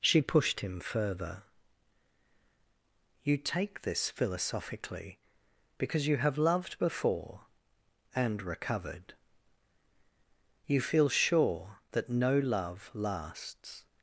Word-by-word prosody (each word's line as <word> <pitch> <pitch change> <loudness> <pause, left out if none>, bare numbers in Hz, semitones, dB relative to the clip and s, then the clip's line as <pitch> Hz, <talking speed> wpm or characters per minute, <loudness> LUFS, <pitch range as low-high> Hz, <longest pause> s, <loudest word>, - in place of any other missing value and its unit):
She 160 -4 +7
pushed 155 0 +3
him 90 -3 -6
further. 95 -3 -4 1.8
"You 145 0 +3
take 185 +8 -3
this - - 0
philosophically - - -4 0.6
because 150 -3 0
you 150 -1 +4
have 145 +2 +1
loved 175 +4 +2
before 170 - -1 0.7
and 115 -5 0
recovered. 85 -4 -6 1.5
You 140 -2 +3
feel 150 +3 +4
sure 125 - +3
that - - -2
no 125 +3 +3
love 100 -7 -2
lasts." 105 -2 -7
130 Hz, 95 wpm, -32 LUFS, 105-150 Hz, 1.8 s, She